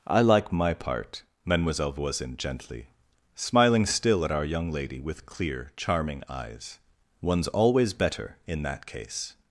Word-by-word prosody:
"I 115 - +5
like 110 -3 +6
my 85 -1 +2
part," - - -6 0.2
Mademoiselle 80 -4 +1
Voisin 70 -3 -4
gently, 65 0 -8 0.5
smiling 120 -3 +5
still 105 -4 +3
at 75 - -1
our 75 -1 0
young 85 +2 -3
lady 70 -3 -6
with 80 +4 -9
clear, 65 -2 -6
charming 75 -5 -2
eyes. 65 -1 -11 0.4
"One's 85 0 +1
always 115 0 +4
better - - -2
in 80 -3 -4
that 70 -1 -6
case." - - -7
80 Hz, 145 wpm, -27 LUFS, 70-100 Hz, 0.5 s, like